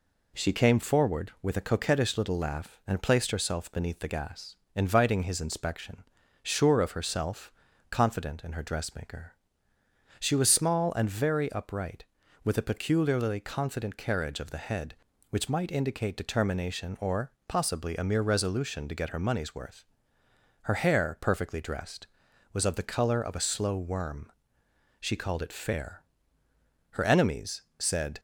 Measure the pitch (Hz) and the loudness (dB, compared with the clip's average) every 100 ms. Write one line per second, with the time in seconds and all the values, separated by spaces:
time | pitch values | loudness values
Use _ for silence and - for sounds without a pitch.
0 | _ _ _ - - 95 120 117 - 147 | _ _ _ -2 -2 4 6 6 4 4
1 | 135 78 92 - 98 95 - 113 - 143 | 4 0 -4 -4 -2 -2 0 0 4 2
2 | 123 - 101 87 78 73 - - - 95 | 2 0 0 0 -2 -4 -8 -16 -4 -2
3 | - 123 - 98 - 87 - 87 87 85 | 4 4 4 -2 -2 -4 -4 -2 -2 -4
4 | - 80 73 - - - _ 98 95 113 | -4 -4 -6 -10 -16 -20 _ -2 4 4
5 | 120 101 87 85 80 - 82 - - - | 4 2 0 -4 -4 -4 -6 -6 -14 -16
6 | - _ _ _ - - 147 139 87 - | -20 _ _ _ -4 4 6 6 2 -2
7 | - 90 82 104 - _ _ _ _ - | -4 -2 -4 -6 -14 _ _ _ _ 2
8 | 117 - 82 78 85 80 78 80 - - | 2 2 -6 -8 -8 -8 -4 -4 -4 -10
9 | - 82 82 _ _ _ _ _ _ _ | -12 -14 -14 _ _ _ _ _ _ _
10 | _ - - 139 131 - 160 170 170 - | _ -8 0 4 6 6 4 2 2 2
11 | 107 101 151 151 143 104 - 101 87 - | 0 2 2 2 0 -4 -6 -6 -6 -8
12 | - _ _ _ 107 107 - 110 - 160 | -20 _ _ _ 0 0 0 -4 2 2
13 | 151 131 113 104 - - 156 - 110 - | 4 2 0 -2 -4 -4 -2 -2 -6 -6
14 | - 98 76 73 73 78 - 104 78 - | -2 0 0 -4 -8 -8 -4 -4 -4 -12
15 | _ _ _ 104 - 156 175 143 135 - | _ _ _ -2 0 -2 0 0 -2 0
16 | 107 87 - 117 101 90 90 - 90 95 | -4 -4 -2 2 2 2 -2 -4 -8 -4
17 | 98 95 127 _ - 185 160 80 85 82 | -2 -2 -4 _ -2 -2 0 -4 -4 -2
18 | 92 107 107 104 95 107 139 - 73 82 | 0 2 4 2 2 -2 -4 -6 -6 -4
19 | 82 82 101 113 76 71 64 - _ _ | -4 -2 0 -2 -4 -10 -12 -16 _ _
20 | _ _ _ _ _ _ - 104 175 139 | _ _ _ _ _ _ -2 2 4 4
21 | 80 85 - 95 90 82 78 73 - - | 2 0 0 0 0 -4 -4 -6 -8 -16
22 | - _ _ _ _ 101 98 87 - - | -18 _ _ _ _ 0 0 0 -4 0
23 | 117 117 - 87 - - 104 95 87 92 | 2 2 -2 -4 -4 0 0 0 -2 -2
24 | 82 71 - _ _ _ _ _ _ _ | -4 -6 -12 _ _ _ _ _ _ _
25 | - 104 98 85 80 - - 90 65 - | -4 -2 -2 -4 -4 -6 -4 -4 -6 -12
26 | _ _ _ _ _ _ _ _ _ - | _ _ _ _ _ _ _ _ _ -2
27 | 87 160 120 64 52 - _ _ - 85 | 4 6 4 0 -8 -12 _ _ -2 0
28 | 76 76 | -2 -6